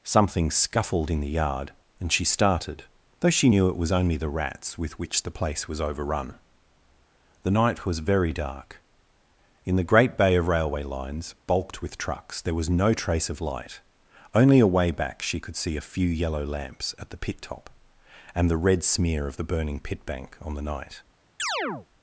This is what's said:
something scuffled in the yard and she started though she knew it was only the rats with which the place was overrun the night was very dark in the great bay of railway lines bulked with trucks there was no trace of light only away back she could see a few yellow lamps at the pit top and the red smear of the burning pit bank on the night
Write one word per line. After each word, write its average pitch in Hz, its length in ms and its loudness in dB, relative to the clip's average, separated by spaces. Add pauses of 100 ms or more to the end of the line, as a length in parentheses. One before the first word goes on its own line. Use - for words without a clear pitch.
something 90 460 2
scuffled - 640 -2
in 78 100 0
the 73 80 -4
yard 71 440 -4 (260)
and 90 120 -4
she - 140 0
started 90 600 0 (340)
though 175 100 2
she 147 200 4
knew 98 220 6
it - 80 0
was 85 140 -2
only 90 260 2
the 76 120 -4
rats 73 500 -6
with 78 180 -6
which - 260 -4
the - 80 -8
place - 360 -6
was 78 140 -6
overrun 73 580 -4 (1040)
the 92 80 0
night 110 340 2
was 85 140 -2
very 87 340 2
dark 67 480 -8 (840)
in 92 100 0
the 92 80 2
great 113 340 6
bay 95 200 6
of 85 100 4
railway 78 380 0
lines 67 500 -8 (120)
bulked 90 360 -2
with - 140 -8
trucks - 440 -8
there 85 140 -2
was 82 140 -2
no 95 240 4
trace 82 360 -2
of 78 120 -8
light 67 400 -8 (540)
only 131 260 8
away 90 320 4
back 71 280 -6
she 85 200 -6
could - 160 -14
see 78 200 -4
a - 140 -10
few 92 160 0
yellow 80 380 -2
lamps 71 520 -8
at - 140 -14
the - 60 -14
pit - 260 -8
top - 260 -14 (680)
and 87 140 4
the 82 80 2
red 90 280 2
smear 80 420 0
of 73 100 -8
the 82 80 -6
burning 76 360 -4
pit - 240 -8
bank 65 360 -10
on 76 140 -8
the 73 80 -8
night 73 400 -10 (1000)